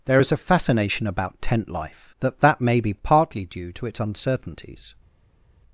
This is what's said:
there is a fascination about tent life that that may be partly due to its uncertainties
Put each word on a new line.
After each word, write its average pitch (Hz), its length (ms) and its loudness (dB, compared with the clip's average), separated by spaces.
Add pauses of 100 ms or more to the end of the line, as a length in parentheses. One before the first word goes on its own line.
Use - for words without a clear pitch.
there 135 160 4
is 135 120 4
a 151 60 2
fascination 113 680 0
about 92 340 -6
tent 113 280 0
life - 520 -10
that 131 180 -4
that 147 220 4
may 120 180 2
be 110 140 -2
partly 123 520 0
due 87 280 -12
to - 140 -8
its 104 120 -10
uncertainties - 960 -4 (800)